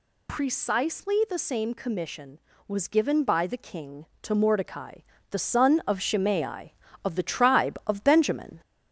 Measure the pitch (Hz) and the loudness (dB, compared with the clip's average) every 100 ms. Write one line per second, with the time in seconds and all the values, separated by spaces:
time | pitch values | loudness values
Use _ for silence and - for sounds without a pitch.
0 | _ _ - - 277 - - 220 311 - | _ _ -10 -4 -4 -4 -2 0 0 -4
1 | - 415 440 359 - 233 220 247 254 202 | -2 0 0 -2 -4 -4 -4 -4 -4 -4
2 | 165 - 139 139 _ _ - 202 - 214 | -6 -10 -16 -20 _ _ -6 -6 0 0
3 | 226 302 254 165 180 247 - 170 143 143 | 2 0 2 2 0 -4 -8 -10 -10 -12
4 | 165 _ - 208 214 214 - 143 123 - | -16 _ -2 2 4 2 -2 -10 -12 -16
5 | _ _ _ 190 - 233 262 311 - 190 | _ _ _ -6 0 4 4 4 2 -2
6 | - 202 196 190 123 98 151 _ _ - | 0 0 2 0 -2 -6 -14 _ _ -8
7 | 196 165 - - 247 262 131 - - 202 | -4 -4 -4 2 4 4 2 -4 -4 2
8 | 269 320 294 127 - 165 _ _ _ | 6 6 4 -2 -8 -18 _ _ _